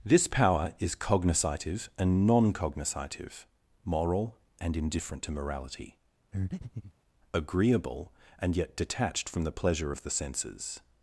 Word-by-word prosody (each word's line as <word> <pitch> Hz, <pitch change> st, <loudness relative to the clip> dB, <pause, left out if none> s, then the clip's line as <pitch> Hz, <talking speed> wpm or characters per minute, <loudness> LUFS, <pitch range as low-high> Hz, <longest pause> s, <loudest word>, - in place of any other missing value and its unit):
This 175 Hz, 0 st, +8 dB
power 95 Hz, -, +3 dB
is -, -, -1 dB
cognoscitive 90 Hz, +2 st, +1 dB
and 95 Hz, +1 st, +4 dB
non 115 Hz, -2 st, +7 dB
cognoscitive, 75 Hz, -5 st, -5 dB, 0.4 s
moral 90 Hz, +7 st, 0 dB, 0.2 s
and 85 Hz, -1 st, -3 dB
indifferent 80 Hz, -1 st, -3 dB
to 80 Hz, -, -5 dB
morality, 70 Hz, -2 st, -7 dB, 1.4 s
agreeable 95 Hz, +9 st, +1 dB, 0.3 s
and 90 Hz, -1 st, 0 dB
yet 90 Hz, -, -2 dB
detached -, -, -1 dB
from 85 Hz, -, -3 dB
the 80 Hz, -, -2 dB
pleasure 80 Hz, -4 st, 0 dB
of 70 Hz, -, -6 dB
the -, -, -8 dB
senses. 70 Hz, -3 st, -3 dB
85 Hz, 120 wpm, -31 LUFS, 75-100 Hz, 1.4 s, This